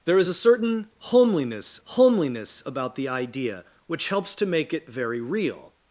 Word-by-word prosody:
There 175 +3 +3
is 185 -1 +4
a 180 - 0
certain 225 +2 +4
homeliness 160 - +2
homeliness 165 - +2
about 130 -1 -6
the 135 0 -5
idea 125 -6 -6 0.2
which 165 - 0
helps 200 0 0
to 205 - 0
make 165 -4 -2
it 155 -5 -6
very 120 -1 -5
real. 195 - -5
165 Hz, 165 wpm, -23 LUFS, 125-205 Hz, 0.2 s, is